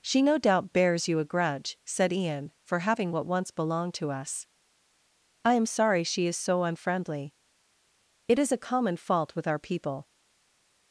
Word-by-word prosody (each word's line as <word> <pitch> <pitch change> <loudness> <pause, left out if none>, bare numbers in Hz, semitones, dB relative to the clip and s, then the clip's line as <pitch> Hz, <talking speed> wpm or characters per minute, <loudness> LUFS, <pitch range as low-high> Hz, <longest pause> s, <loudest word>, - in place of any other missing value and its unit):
"She 265 - +3
no 295 +3 +5
doubt 195 - +3
bears 175 -2 +4
you 165 -2 +1
a 155 - -1
grudge," 155 -3 -2
said 185 -2 +1
Ian, 155 -6 -3
"for 175 - -1
having 210 -1 0
what 160 -3 -2
once 185 +1 -2
belonged 165 +2 -2
to 150 -3 -3
us. 135 +1 -6 1.0
I 235 - +7
am 235 -2 +4
sorry 220 -6 +3
she 175 +2 0
is 170 0 -1
so 180 0 +1
unfriendly. 165 -4 -3 0.9
It 235 +3 +5
is 285 -2 +2
a 255 - +3
common 230 -6 -1
fault 165 -4 -1
with 165 -1 -5
our 155 -1 0
people." 145 -5 -6
175 Hz, 170 wpm, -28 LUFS, 160-195 Hz, 1.0 s, I